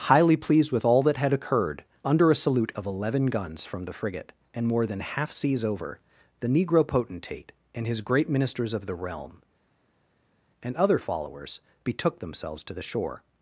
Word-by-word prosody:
Highly 165 +1 +8
pleased 155 -1 +3
with 120 -3 0
all 120 +3 +6
that 150 -1 +3
had 140 +1 +1
occurred, 140 - 0 0.2
under 160 +4 +6
a - - +5
salute 125 -7 +2
of 105 -1 -8
eleven 110 +8 -1
guns 95 -10 -4
from 90 -2 -8
the 90 - -9
frigate, - - -7 0.2
and 115 0 -4
more 115 0 +2
than 105 -3 -6
half 150 +9 -4
seas 135 -5 -1
over, 105 -5 -4 0.4
the 120 - -4
negro 165 +4 +4
potentate 115 - -4 0.2
and 115 -1 -5
his 115 -1 -1
great 130 +8 +2
ministers 130 -6 0
of 105 -3 -5
the 90 - -4
realm, 85 -4 -10 1.2
and 125 +4 -6
other 195 +3 +4
followers, - - -7 0.2
betook - - -2
themselves - - -8
to - - -11
the - - -9
shore. - - -5
120 Hz, 180 wpm, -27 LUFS, 105-145 Hz, 1.2 s, Highly